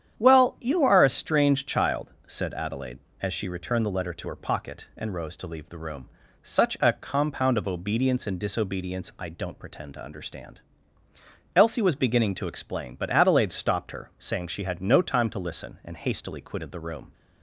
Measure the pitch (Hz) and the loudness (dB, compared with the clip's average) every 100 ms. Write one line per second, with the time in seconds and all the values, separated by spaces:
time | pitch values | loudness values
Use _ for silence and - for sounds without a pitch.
0 | _ _ 240 262 254 - 233 349 277 196 | _ _ 6 8 6 0 -2 2 6 8
1 | 139 - - 156 143 135 - - 82 58 | 6 4 0 4 4 2 0 0 2 0
2 | 52 - - - 87 - 80 73 67 64 | -6 -18 -8 -4 -4 -2 -4 -6 -8 -12
3 | _ _ 98 - 92 87 - 117 107 92 | _ _ -4 -2 -4 -6 -2 0 2 0
4 | 87 85 85 80 - 117 - - - - | -2 -4 -6 -6 -2 -2 -4 -12 -16 -8
5 | 113 90 80 - 87 80 76 85 80 71 | -6 -4 -6 -6 -8 -8 -10 -8 -8 -8
6 | 64 - _ _ - - - - 127 - | -12 -20 _ _ -2 0 0 2 0 0
7 | - 143 151 - 131 117 95 90 98 113 | -4 0 0 0 2 2 0 -4 -2 0
8 | 131 127 - 90 101 - 101 98 90 92 | 0 0 -2 -2 -2 -2 -2 -2 -4 -6
9 | - - 87 80 90 82 82 - 73 69 | -6 -8 -10 -6 -8 -8 -14 -12 -12 -10
10 | 64 78 - 69 64 55 _ _ _ _ | -12 -10 -12 -12 -14 -20 _ _ _ _
11 | _ - - - _ - 220 - 196 139 | _ -20 -20 -20 _ 4 4 4 2 2
12 | 127 117 107 95 90 - - 90 65 62 | 2 4 2 0 -4 -6 -6 -6 -6 -6
13 | 98 131 180 151 101 - - 90 - 62 | 0 4 6 4 2 0 0 -2 -4 -12
14 | - _ - 98 87 - 92 90 95 143 | -12 _ -4 -4 -4 -6 -4 -4 2 2
15 | 180 123 117 107 87 - 58 - 80 85 | 4 0 0 -2 -4 -4 -6 -12 -14 -6
16 | 131 113 - 78 - 95 78 87 82 76 | -4 -4 -6 -10 -8 -8 -8 -8 -8 -10
17 | 57 _ _ _ | -12 _ _ _